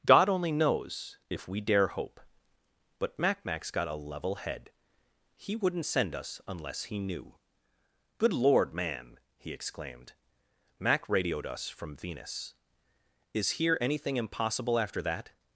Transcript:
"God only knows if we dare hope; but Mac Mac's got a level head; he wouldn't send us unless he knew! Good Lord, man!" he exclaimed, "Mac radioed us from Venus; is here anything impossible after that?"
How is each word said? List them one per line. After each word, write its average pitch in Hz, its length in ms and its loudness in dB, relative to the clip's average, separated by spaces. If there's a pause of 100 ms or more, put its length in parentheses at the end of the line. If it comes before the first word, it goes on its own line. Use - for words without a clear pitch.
"God 160 240 10
only 180 220 0
knows - 680 0 (100)
if - 180 -6
we 98 140 -4
dare 101 280 4
hope; - 300 -6 (800)
but - 220 -4
Mac 190 260 -2
Mac's 80 240 -6
got 85 180 0
a 78 80 -4
level 73 400 -4
head; 62 360 -6 (640)
he - 200 -6
wouldn't 180 300 0
send 95 300 0
us - 320 -8
unless 78 380 -6
he 107 120 -6
knew! 95 380 -4 (840)
Good 220 160 4
Lord, 120 400 4
man!" 67 460 -6 (180)
he - 140 -8
exclaimed, 65 640 -10 (640)
"Mac 123 280 0
radioed 87 380 2
us 64 240 -8
from 76 260 -10
Venus; - 600 -10 (760)
is 107 180 0
here 165 280 2
anything 143 380 0
impossible 117 600 0
after 101 240 -2
that?" 85 280 -4 (240)